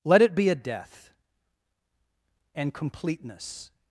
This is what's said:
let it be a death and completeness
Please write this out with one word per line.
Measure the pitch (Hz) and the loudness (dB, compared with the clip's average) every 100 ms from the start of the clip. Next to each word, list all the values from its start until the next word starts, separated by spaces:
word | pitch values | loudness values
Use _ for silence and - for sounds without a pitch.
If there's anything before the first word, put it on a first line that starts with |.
let | 156 190 | 6 6
it | 226 | 6
be | 170 196 | 4 0
a | |
death | 156 123 107 - - - _ _ _ _ _ _ _ _ _ _ _ _ _ _ | 0 -6 -10 -12 -20 -20 _ _ _ _ _ _ _ _ _ _ _ _ _ _
and | 151 143 | -6 -6
completeness | - 147 - - 160 120 95 - - - _ _ | -6 -8 -6 -8 -8 -12 -14 -16 -16 -20 _ _